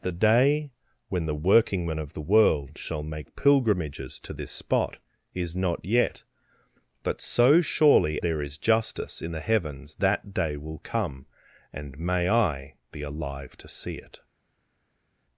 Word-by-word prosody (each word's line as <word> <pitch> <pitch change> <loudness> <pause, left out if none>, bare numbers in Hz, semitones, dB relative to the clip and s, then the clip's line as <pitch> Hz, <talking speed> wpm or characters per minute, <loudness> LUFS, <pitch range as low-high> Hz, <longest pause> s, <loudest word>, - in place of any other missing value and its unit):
"The 90 - -2
day 130 - +3 0.4
when 90 -4 -2
the 75 - -1
workingmen 85 -1 +2
of 75 -2 -7
the 75 - -7
world 80 -8 +3
shall 75 -2 -5
make 75 0 -8
pilgrimages 110 - +1
to - - -7
this - - -6
spot - - 0 0.4
is 90 -2 -3
not 90 -3 -1
yet; 120 +5 +1 0.8
but - - -3
so 135 +8 +5
surely 145 - +4
there 80 -3 -1
is 75 +1 -5
justice 110 +5 0
in 85 - -4
the 80 - -4
heavens 75 -9 -2
that 100 +1 0
day 75 -3 -1
will 80 +2 -8
come, 80 -15 -4 0.4
and 70 -1 -9
may 90 +1 0
I 85 -12 +1 0.2
be 75 - -8
alive 70 -2 -6
to - - -13
see - - -2
it." - - -15
85 Hz, 150 wpm, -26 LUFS, 75-110 Hz, 0.8 s, so